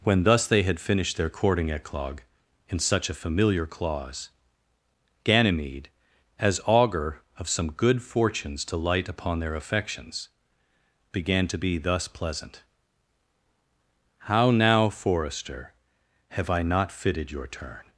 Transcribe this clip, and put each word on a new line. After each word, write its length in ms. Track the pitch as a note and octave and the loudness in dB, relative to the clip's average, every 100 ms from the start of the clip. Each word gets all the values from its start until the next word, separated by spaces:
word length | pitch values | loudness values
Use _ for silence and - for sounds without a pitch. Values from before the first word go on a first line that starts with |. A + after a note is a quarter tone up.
When 200 | - F#2+ | 4 4
thus 240 | F#2 A2+ - | 6 4 4
they 160 | G#2+ | 2
had 160 | F#2 E2+ | 2 -2
finished 380 | - G2 F2+ - | -2 -2 -2 -4
their 120 | E2 | -4
courting 400 | - G2+ F2 D#2+ | 0 0 2 0
eclogue 520 | D2+ - D2+ C2+ C#2+ _ _ _ _ _ | -4 -8 -8 -8 -10 _ _ _ _ _
in 100 | F2 | -4
such 300 | - F#2+ - | 0 0 -2
a 40 | |
familiar 540 | E2+ E2+ E2 G#2+ F#2 D#2+ | -8 -4 2 2 2 -4
clause, 640 | - E2+ D2 C2 C#2 - _ _ _ _ _ _ _ _ _ | -6 -4 -4 -8 -14 -16 _ _ _ _ _ _ _ _ _
Ganymede, 640 | - A2 A2 E2 C#2+ C2+ C#2 _ _ _ _ - | 4 4 4 0 -4 -10 -16 _ _ _ _ -2
as 200 | G#2 F#2 | 0 0
augur 560 | - A#2 B2 F2 D2+ D2+ _ - | 4 4 4 0 -6 -8 _ -12
of 100 | F2 | -6
some 240 | - D#2+ | -4 -4
good 300 | D2 A#2 B2+ | 0 0 0
fortunes 640 | - A#2 A2+ - - C#2+ | -2 0 0 0 -8 -10
to 120 | - E2+ | -6 -4
light 300 | E2+ F#2 - | 0 0 -2
upon 320 | - F2 E2 | -8 -4 -4
their 140 | E2 | -4
affections, 760 | D#2 - G#2+ G2+ - A#1+ - - _ _ _ _ _ _ _ _ | -6 -4 -4 -4 -12 -12 -14 -14 _ _ _ _ _ _ _ _
began 360 | G2+ F2 F#2+ F#2 | -4 0 0 0
to 80 | |
be 240 | F2+ F#2 E2+ | -2 -2 -2
thus 280 | F2 F2+ - | -2 -2 -4
pleasant: 560 | - E2 D2+ - - _ _ _ _ _ _ _ _ _ _ _ _ _ _ _ _ | -8 -6 -6 -12 -20 _ _ _ _ _ _ _ _ _ _ _ _ _ _ _ _
"How 320 | - G#2+ B2 | 0 4 6
now, 380 | A#2 A2 A2+ G#2+ | 6 6 6 4
forester, 840 | - G2+ F2 D2+ - - C2 - _ _ _ _ _ _ | 0 0 0 0 -6 -10 -12 -14 _ _ _ _ _ _
have 200 | - F2 | -6 0
I 140 | F2 | 0
not 300 | E2+ F2+ F#2+ | 2 2 2
fitted 400 | - G2 D#2+ D2 | 0 -2 0 -6
your 160 | C#2+ C2 | -8 -10
turn? 340 | - C#2 - - | -12 -14 -14 -20